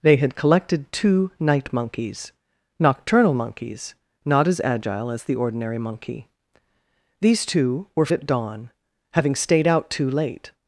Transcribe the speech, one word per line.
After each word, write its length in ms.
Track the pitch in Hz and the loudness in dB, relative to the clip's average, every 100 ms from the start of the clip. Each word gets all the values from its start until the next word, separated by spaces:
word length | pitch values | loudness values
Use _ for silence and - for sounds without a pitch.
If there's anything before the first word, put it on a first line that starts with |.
They 140 | 156 | 6
had 200 | 143 139 | 4 2
collected 560 | - 147 175 - 165 139 | 0 2 2 2 -4 -4
two 400 | - 208 190 190 _ | -2 2 2 0 _
night 320 | 151 143 - | 0 0 -2
monkeys 600 | 123 117 - 113 - - _ _ _ _ _ | -6 -4 -6 -8 -10 -16 _ _ _ _ _
nocturnal 560 | 156 135 - 233 214 | 2 2 2 4 4
monkeys, 580 | 131 113 - 120 107 - - _ _ | 2 -4 -8 -12 -12 -16 -18 _ _
not 220 | 147 143 156 | 0 2 2
as 120 | 175 | 0
agile 500 | 131 120 107 98 120 | -2 -2 -4 -6 -6
as 120 | 117 | -6
the 100 | - | -4
ordinary 420 | 127 120 117 113 117 | -2 -2 -4 -6 -6
monkey; 500 | 113 110 - 120 - _ _ _ _ _ _ _ _ _ | -6 -8 -10 -12 -14 _ _ _ _ _ _ _ _ _
these 260 | 220 226 | 2 2
two 420 | - 175 127 131 196 | 0 0 0 -2 -4
were 120 | - 151 | -2 0
at 140 | 170 139 | -2 -2
dawn, 440 | 127 110 107 120 _ _ _ _ | -4 -4 -10 -16 _ _ _ _
having 200 | 165 143 | 0 0
stayed 320 | 135 - 160 160 | -2 2 2 4
out 240 | 165 - | 2 -2
too 200 | - 135 | -4 -2
late. 420 | 139 151 - - _ | -2 -4 -8 -18 _